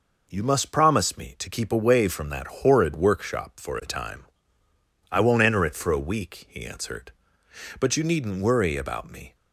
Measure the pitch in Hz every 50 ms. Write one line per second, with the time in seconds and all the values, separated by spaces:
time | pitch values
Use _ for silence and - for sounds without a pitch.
0 | _ _ _ _ _ _ - 95 107 131 139 135 - - - 147 156 156 147 113
1 | 90 - - - 60 62 - _ - 95 - - 117 95 117 113 107 117 127 127
2 | 107 90 - - 78 73 71 67 60 - - - - 131 139 120 90 78 71 71
3 | 85 104 98 - - - - 55 52 - _ - - - 64 57 - - - 67
4 | 57 52 53 - - _ _ _ _ _ _ _ _ _ _ _ _ _ _ _
5 | _ _ 90 95 107 120 120 117 110 113 110 101 87 73 - - - 87 78 69
6 | 69 80 107 110 92 - - - - _ - - 58 57 - - - - 60 55
7 | - - _ _ _ _ _ _ _ _ - - - - - - - 127 - 151
8 | 160 160 170 160 123 107 95 92 95 113 127 120 101 82 71 69 65 64 58 52
9 | - - - - - - _ _ _ _